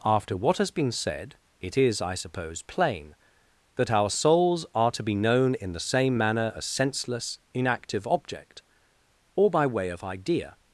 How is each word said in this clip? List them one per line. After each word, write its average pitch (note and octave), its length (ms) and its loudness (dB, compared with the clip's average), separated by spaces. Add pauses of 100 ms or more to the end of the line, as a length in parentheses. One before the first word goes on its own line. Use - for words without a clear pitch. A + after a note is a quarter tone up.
After G#2+ 320 2
what A#2+ 220 2
has G3 140 0
been C#3 200 0
said, F2+ 440 -6 (260)
it F#2 160 -4
is, B2+ 240 2
I F2+ 140 -4
suppose, E2 480 -10
plain F2+ 520 -4 (600)
that A#2+ 160 0
our G#2 180 4
souls E3+ 560 2 (100)
are A#2 160 4
to A#2 120 -8
be G#2+ 120 0
known B2 400 4
in F#2 180 -8
the E2+ 60 -8
same C3 400 2
manner A2+ 380 0
as D#2 100 -8
senseless, - 720 -4 (160)
inactive A#2+ 540 -2
object, - 540 -6 (760)
or G3+ 140 4
by D#3 160 2
way G2+ 240 -2
of F2 140 -8
idea. F#2 520 -4 (180)